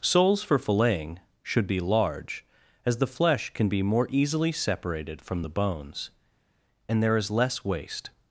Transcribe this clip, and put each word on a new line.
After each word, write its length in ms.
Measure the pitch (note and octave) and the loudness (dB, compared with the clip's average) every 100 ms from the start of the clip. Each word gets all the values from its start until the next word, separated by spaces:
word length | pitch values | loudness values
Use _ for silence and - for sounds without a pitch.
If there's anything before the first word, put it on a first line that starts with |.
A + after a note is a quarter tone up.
Soles 380 | - F3 F#3 G3+ | 4 4 4 2
for 160 | - C#3 | 2 0
filleting 600 | - G2+ A#2+ F2+ D#2 E2+ _ _ | 2 2 2 0 -4 -10 _ _
should 240 | - A#2+ G2 | -2 0 0
be 140 | F#2 | -2
large, 640 | F2 A2 F#2 D2 - - _ _ _ _ | 2 2 2 -2 -12 -14 _ _ _ _
as 140 | - A#2 | -4 0
the 80 | B2+ | -2
flesh 420 | - E3+ C3 - | 2 2 2 -2
can 180 | - G#2+ | 0 0
be 160 | G2 | 2
more 240 | G2 A2 B2 | 2 0 0
easily 440 | C3+ C#3+ D#3 E3 | 0 0 0 -2
separated 680 | D#3 - F2+ F2+ D#2+ D#2 D2+ | -2 -2 -2 -2 -4 -6 -12
from 220 | - F2+ | -6 -4
the 80 | D#2+ | -2
bones, 640 | E2 G2+ D#2+ C#2+ - - _ _ _ _ _ _ _ - | 0 0 -2 -8 -12 -14 _ _ _ _ _ _ _ -2
and 140 | A2 | 2
there 160 | A2 A2 | 4 2
is 120 | G2+ | 0
less 360 | G#2+ B2+ - G2 | 0 0 -2 -4
waste. 460 | E2+ - - - _ _ | -4 -6 -14 -14 _ _